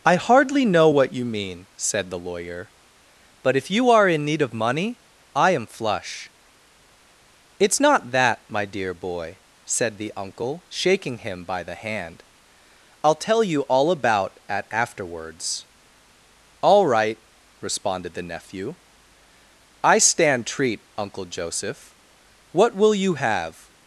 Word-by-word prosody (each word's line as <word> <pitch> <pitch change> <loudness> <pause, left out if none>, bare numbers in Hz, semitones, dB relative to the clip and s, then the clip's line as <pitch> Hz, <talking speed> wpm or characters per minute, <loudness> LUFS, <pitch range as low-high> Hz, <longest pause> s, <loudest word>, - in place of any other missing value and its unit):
'I 165 +2 +6
hardly 270 - +4
know 165 -7 +6
what 140 -4 +4
you 125 -1 -5
mean,' 95 -5 -7
said 95 -2 -2
the 90 0 -8
lawyer, 85 0 -11 0.7
'but 130 +1 +2
if 135 - -3
you 240 +6 +2
are 220 -4 +7
in 160 -5 +1
need 150 +1 -2
of 145 - -1
money 145 - -3 0.3
I - - +5
am - - -2
flush.' - - -6 1.3
'It's 205 +7 +3
not 280 - +4
that, 130 0 +2
my 105 -2 -3
dear 95 -2 -7
boy,' 85 -2 -10 0.3
said 110 -3 -1
the 105 0 -9
uncle, 100 - -9
shaking 180 - 0
him 90 -4 -10
by 90 0 -6
the - - -12
hand. 110 -7 -9 0.8
'I'll 155 +1 +4
tell 220 +6 +2
you 155 -9 -1
all 135 +6 +2
about 185 - 0
at - - -5
afterwards.' 80 0 -5 1.0
'All 200 0 +7
right,' 110 0 0 0.4
responded 90 -2 -5
the 90 - -10
nephew. 85 -1 -11 1.1
'I - - +7
stand 130 -7 +5
treat, 125 -7 -3
Uncle 100 -2 -8
Joseph; 85 -1 -7 0.6
what 205 +5 +3
will 215 +2 +5
you 190 -3 0
have? 80 - -4
125 Hz, 140 wpm, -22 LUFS, -, 1.3 s, are